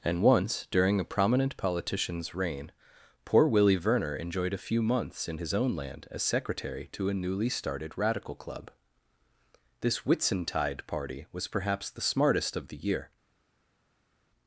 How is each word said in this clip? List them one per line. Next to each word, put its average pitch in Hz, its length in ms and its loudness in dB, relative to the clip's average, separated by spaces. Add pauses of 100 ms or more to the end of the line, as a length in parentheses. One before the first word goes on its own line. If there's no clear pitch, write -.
And 87 200 0
once, 117 480 4
during 95 280 4
a 90 60 -2
prominent 127 520 0
politician's 87 760 -4
reign, 78 380 -4 (520)
poor 127 240 6
Willie 104 280 6
Verner 90 400 0
enjoyed 87 380 -2
a 98 40 -4
few 117 240 0
months 110 480 -2
in 80 80 -4
his 82 180 -4
own 113 220 2
land 69 360 -6
as 71 120 -6
secretary - 720 -2
to 98 160 0
a 101 40 2
newly 95 360 0
started 76 480 -4
Radical 101 380 -2
club. - 360 -10 (1080)
This 120 180 0
Whitsuntide 82 880 0
party 71 460 -6
was 87 140 -6
perhaps 98 440 -2
the - 100 -12
smartest 131 560 2
of 76 120 -6
the 78 80 -10
year. 85 340 -2 (1400)